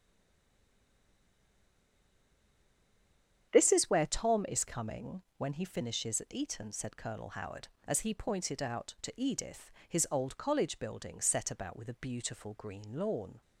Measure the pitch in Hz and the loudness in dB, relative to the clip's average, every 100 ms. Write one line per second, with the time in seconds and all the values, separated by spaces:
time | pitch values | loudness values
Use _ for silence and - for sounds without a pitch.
0 | _ _ _ _ _ _ _ _ _ _ | _ _ _ _ _ _ _ _ _ _
1 | _ _ _ _ _ _ _ _ _ _ | _ _ _ _ _ _ _ _ _ _
2 | _ _ _ _ _ _ _ _ _ _ | _ _ _ _ _ _ _ _ _ _
3 | _ _ _ _ _ - - 381 - 185 | _ _ _ _ _ 8 10 6 6 4
4 | 156 - 226 220 190 - - - 110 123 | 4 2 4 4 2 -2 -2 -4 -4 -6
5 | 135 185 _ _ 139 143 185 - 120 - | -8 -10 _ _ -4 -2 -4 -4 -2 -2
6 | 117 - - 247 294 - 214 - - - | -2 -2 -2 -6 -4 -4 -6 -6 -6 -6
7 | 113 110 113 98 - - - _ - - | -6 -6 -8 -6 -6 -8 -14 _ -2 0
8 | 220 208 - 196 - 143 127 117 - - | 0 -2 -2 -2 -2 -2 -2 -4 -6 -10
9 | - - 269 202 - - - - - 170 | -12 -2 -2 0 -4 -14 -18 -20 -2 0
10 | - 143 131 - - 294 175 - 110 113 | 2 2 0 -4 0 2 2 0 -6 -6
11 | 90 - - 123 - - 92 - 113 120 | -10 0 2 2 -2 -6 -6 -6 -10 -6
12 | 135 120 - 117 104 107 107 98 107 127 | -4 -4 -4 -8 -10 -8 -8 -10 -8 -2
13 | 208 151 95 - _ _ | 0 -2 -4 -12 _ _